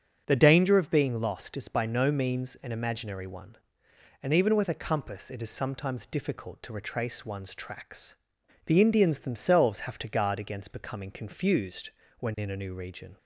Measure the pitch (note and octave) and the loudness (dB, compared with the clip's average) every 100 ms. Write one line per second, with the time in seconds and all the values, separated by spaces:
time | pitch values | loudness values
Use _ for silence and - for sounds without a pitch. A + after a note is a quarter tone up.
0 | _ _ - C3+ D3+ E3 F#3 G3 D#3+ D#3 | _ _ 0 6 8 8 8 4 4 2
1 | C#3 A#2 A2 F#2 - C#3 - - A2+ A#2 | 2 0 -2 -4 -8 -8 -4 -2 0 2
2 | C3+ D3 B2+ B2+ B2+ - B2+ A2+ A#2 A2+ | 2 2 0 -2 -4 -8 -8 -4 -4 -4
3 | G#2+ F#2+ F#2+ F#2 F#2 - _ _ _ _ | -6 -8 -8 -12 -14 -20 _ _ _ _
4 | _ _ C#3 D#3+ G3 G#3+ G3 - - D3+ | _ _ 2 2 4 2 2 -4 -2 -2
5 | - G2 - A2 A2+ - C3+ C3+ C#3 B2 | -2 -10 -10 -6 -4 -2 -2 -2 -4 -6
6 | - D3+ - - F#2 - - G#2+ - A#2+ | -4 -4 -4 -8 -10 -14 -10 -8 -6 -4
7 | A#2 - A2+ G2+ G2 - - - - - | -4 -4 -6 -8 -8 -12 -10 -12 -10 -10
8 | - - _ _ _ _ - E3 A3 G#3+ | -10 -12 _ _ _ _ 2 6 6 6
9 | F3+ C#3+ C#3 A#2 - F3+ B2 G2 - - | 4 2 -2 0 4 6 4 2 -8 -8
10 | A2+ A#2 G2+ G2+ G2+ G2+ - G#2 - G#2 | -4 0 0 -2 -6 -8 -8 -12 -10 -8
11 | G2 - G#2+ - F#3+ D#3+ F#2+ - - _ | -10 -10 -12 -2 2 2 0 -10 -14 _
12 | _ _ A#2+ G#2+ G2+ G2 G2 F#2 F#2 F2+ | _ _ -6 -4 -4 -4 -6 -6 -8 -10
13 | F#2 G2 | -16 -18